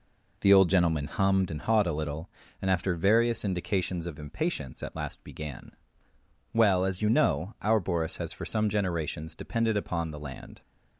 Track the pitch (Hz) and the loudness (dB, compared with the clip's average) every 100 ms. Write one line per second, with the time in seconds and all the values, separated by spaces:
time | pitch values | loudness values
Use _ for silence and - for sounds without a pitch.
0 | _ _ _ _ 98 98 90 92 85 78 | _ _ _ _ 6 6 6 4 4 0
1 | 71 - 98 95 90 78 - 110 90 76 | -2 0 2 2 0 -2 0 2 2 0
2 | 73 76 82 - - _ 92 92 98 85 | -2 -4 -8 -18 -20 _ -2 0 0 2
3 | 95 113 120 113 101 87 - 98 - 90 | 4 4 2 0 -2 -2 0 -2 0 -4
4 | 82 76 73 - 170 - 65 - 71 80 | -4 -6 -10 -2 -4 -2 -8 -6 -6 -4
5 | 76 - 78 71 76 65 - _ _ _ | -6 -6 -12 -8 -6 -8 -14 _ _ _
6 | _ _ _ _ _ 113 107 92 95 92 | _ _ _ _ _ 2 4 4 2 0
7 | 107 135 120 73 92 - 104 113 90 85 | 0 2 2 0 -4 -6 0 0 2 0
8 | 80 - 85 - 82 107 107 104 95 85 | 0 -2 -4 -4 -4 0 0 0 0 -2
9 | 78 - 80 - - 113 113 104 - 87 | -4 -6 -10 -10 -6 -2 0 0 -2 -2
10 | 82 76 73 58 - - _ _ _ | -2 -6 -8 -8 -12 -14 _ _ _